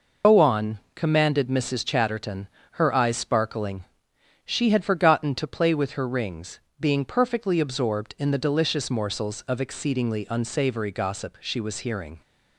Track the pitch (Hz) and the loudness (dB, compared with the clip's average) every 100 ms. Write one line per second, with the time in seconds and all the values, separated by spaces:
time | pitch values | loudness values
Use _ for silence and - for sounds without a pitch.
0 | _ _ 208 214 147 107 107 107 _ - | _ _ 6 8 6 4 -2 -6 _ -4
1 | 156 156 151 143 127 131 - 123 - 135 | 2 4 4 2 2 0 0 -4 -2 0
2 | 110 107 - 95 101 _ _ - 156 127 | 0 -2 -6 -8 -10 _ _ 0 2 2
3 | 120 117 - 117 110 113 104 95 - _ | 0 -2 0 0 0 -4 -6 -6 -12 _
4 | _ _ _ _ - - 240 208 - 180 | _ _ _ _ -8 0 2 2 0 4
5 | 170 151 147 131 147 - 170 151 139 - | 6 4 2 -2 -6 0 0 2 -2 -2
6 | 127 127 107 82 87 - _ _ 147 143 | -4 -2 -4 -6 -12 -18 _ _ 0 0
7 | 135 - 247 233 196 175 143 127 120 107 | 0 0 0 0 0 0 0 0 0 -2
8 | 107 - 143 139 147 147 156 151 - 120 | -6 -4 -2 0 0 0 0 -2 -2 -2
9 | 104 - 107 107 - 123 131 - 151 127 | -2 -4 -6 -6 -6 -4 -4 -4 -4 0
10 | 117 110 101 120 113 - 139 117 104 98 | 0 -2 -4 -4 -2 -2 -2 -2 -6 -2
11 | 95 101 90 - - 123 107 - 123 104 | -4 -4 -10 -10 -8 -6 -6 -6 -6 -6
12 | 80 80 _ _ _ | -8 -14 _ _ _